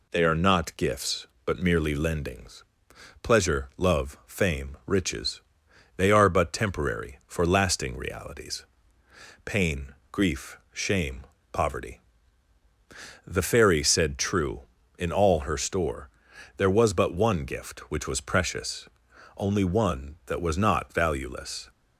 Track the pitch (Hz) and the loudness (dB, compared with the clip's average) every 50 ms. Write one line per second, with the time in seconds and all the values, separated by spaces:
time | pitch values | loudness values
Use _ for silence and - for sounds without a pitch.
0 | _ _ - 87 85 82 80 82 87 98 95 87 78 - - - 87 69 60 - | _ _ 0 2 2 4 4 4 4 4 4 4 2 -4 -4 -4 -2 -2 -2 -4
1 | - - - - - _ _ _ _ - 73 - 90 90 87 82 78 78 73 71 | -6 -6 -6 -8 -10 _ _ _ _ -4 -4 0 2 2 2 2 2 0 -2 0
2 | 80 82 80 76 71 - 62 - 55 - - - - _ _ _ _ _ - - | -2 -2 -2 -4 -6 -8 -10 -12 -18 -20 -20 -20 -20 _ _ _ _ _ -20 -20
3 | - - - - - - 117 110 90 90 76 67 65 - _ - 90 90 85 71 | -20 -20 -20 -14 2 4 4 6 6 2 -2 -2 -4 -10 _ 0 2 2 2 2
4 | 65 69 - - _ _ - - 107 92 76 69 69 67 71 - _ - 95 95 | -2 -4 -10 -18 _ _ -2 0 0 0 0 -2 -6 -10 -14 -14 _ -2 -2 0
5 | 87 - - 52 - - - - _ _ _ _ _ _ _ - _ _ _ - | 0 -2 -8 -6 -6 -8 -8 -8 _ _ _ _ _ _ _ -20 _ _ _ 0
6 | 92 101 104 107 101 95 85 92 87 - - - 113 101 87 - 73 65 57 55 | 4 6 8 8 6 6 6 4 2 2 0 -4 -4 -4 -2 -2 -4 -4 -4 -6
7 | - - - _ _ _ - - 87 85 92 98 98 92 - - - 65 62 65 | -10 -12 -16 _ _ _ -2 0 2 4 4 4 4 2 0 -2 -4 -8 -8 -8
8 | - - 73 73 - - 76 - - - - - - _ _ _ _ _ _ _ | -10 -10 -10 -10 -12 -14 -14 -14 -12 -12 -12 -12 -12 _ _ _ _ _ _ _
9 | _ _ - - - - - _ _ - - 107 92 82 71 69 69 69 - _ | _ _ -20 -20 -20 -20 -20 _ _ -4 0 0 2 0 0 -4 -8 -10 -14 _
10 | _ _ - - 101 87 69 - - - - - _ _ _ - - - 104 95 | _ _ 0 2 2 2 2 -2 -8 -16 -18 -20 _ _ _ -8 -2 0 0 0
11 | 80 67 64 64 - - _ _ _ _ - - 78 76 - 62 - - - _ | 0 -4 -8 -12 -16 -20 _ _ _ _ -2 -2 -2 -2 -2 -6 -12 -12 -16 _
12 | _ _ _ _ _ _ _ _ _ _ _ _ _ _ _ _ _ _ - - | _ _ _ _ _ _ _ _ _ _ _ _ _ _ _ _ _ _ -20 -20
13 | - - - - _ - 85 92 - - - 120 110 101 85 73 69 - - 92 | -20 -20 -20 -20 _ -4 -2 -2 0 4 6 6 6 6 6 4 2 2 2 2
14 | 82 73 69 - - - - 87 76 64 53 - - _ _ _ _ _ _ - | 2 0 0 -4 -4 -2 0 -2 -2 -2 -6 -10 -14 _ _ _ _ _ _ -6
15 | 87 85 78 92 101 98 87 78 71 80 78 71 - - - 95 85 65 60 69 | -6 -2 2 4 4 4 4 2 0 -4 -4 -4 -4 -4 -2 -2 -2 -2 -4 -8
16 | - - _ _ _ _ - - - - _ - 98 95 95 110 117 107 90 107 | -14 -18 _ _ _ _ -20 -20 -20 -20 _ 0 0 4 4 4 4 4 4 2
17 | 98 - 85 87 110 117 101 80 69 65 64 60 - - - - - - 78 78 | 0 0 2 0 2 2 2 0 -4 -6 -8 -10 -10 -14 -16 -16 -12 -8 -8 -6
18 | - 76 67 - - - - 95 87 - - - - - - - - - _ _ | -6 -4 -6 -6 -6 0 0 0 0 0 -6 -8 -8 -8 -10 -10 -14 -18 _ _
19 | _ _ _ - - - - - 104 98 101 104 98 90 85 113 110 90 71 64 | _ _ _ -20 -20 -20 -8 -4 -2 0 2 2 2 2 2 2 2 2 -2 -4
20 | 65 71 69 - _ - 73 71 85 82 76 80 107 107 85 67 - _ - - | -8 -14 -16 -18 _ -8 -6 -2 -2 -2 0 2 2 2 2 2 -2 _ -2 0
21 | 85 80 76 67 65 62 62 - - - - - - - _ _ _ _ _ | 0 0 0 -4 -6 -10 -12 -12 -10 -10 -12 -12 -12 -16 _ _ _ _ _